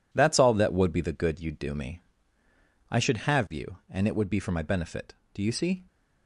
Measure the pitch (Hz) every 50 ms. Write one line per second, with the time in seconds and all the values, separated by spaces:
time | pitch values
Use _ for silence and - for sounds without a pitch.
0 | _ _ _ 127 139 156 - - 135 123 113 101 104 62 - 92 95 90 80 90
1 | 78 85 76 - 87 82 78 82 80 80 76 - 69 71 71 73 69 65 82 85
2 | _ _ _ _ _ _ _ _ _ _ _ _ _ _ _ _ _ _ - 120
3 | - - 127 104 - - 147 139 107 - 80 71 57 - 92 - _ _ - 92
4 | 98 107 73 104 107 87 107 98 - - 90 82 80 - 101 90 80 - - -
5 | - - - _ _ _ _ - 98 110 113 - 175 175 190 185 - _ _ _
6 | _ _ _ _ _